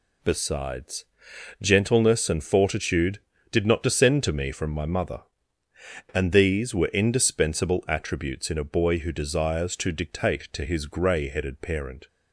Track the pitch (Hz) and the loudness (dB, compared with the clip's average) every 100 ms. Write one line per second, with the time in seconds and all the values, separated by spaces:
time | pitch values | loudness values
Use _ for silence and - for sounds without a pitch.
0 | _ _ - 82 - 71 67 64 - - | _ _ -2 -2 -4 -6 -6 -8 -10 -14
1 | - _ - - - - 95 98 98 117 | -14 _ -20 -18 -18 -6 4 4 6 4
2 | 110 113 - 82 - 101 98 110 - 87 | 4 2 0 -4 2 4 4 0 0 0
3 | 87 104 _ _ _ 120 104 113 131 - | 0 -2 _ _ _ 0 2 2 2 4
4 | 127 143 113 73 69 - 78 76 76 90 | 4 4 0 -2 -6 -6 -6 -4 -2 -2
5 | 85 58 _ _ _ _ _ _ - - | -4 -8 _ _ _ _ _ _ -20 -20
6 | _ 92 92 98 98 98 120 - 82 98 | _ 0 4 6 6 2 -2 0 2 2
7 | 113 123 - - 80 80 87 90 - 78 | 2 2 0 2 0 0 -2 -2 -2 -4
8 | - 71 71 65 - 78 71 85 85 85 | -4 -6 -6 -8 -6 -6 -2 0 2 0
9 | 85 76 73 82 80 80 90 - - 80 | -2 -6 -4 -2 -2 -2 -4 -4 -4 -4
10 | 87 - 110 76 - - 73 85 71 - | -8 -2 -2 -2 -8 -10 -4 -4 -4 -2
11 | 90 85 69 78 71 65 - 78 65 65 | 0 0 -2 -6 -6 -10 -8 -6 -8 -14
12 | - _ _ | -20 _ _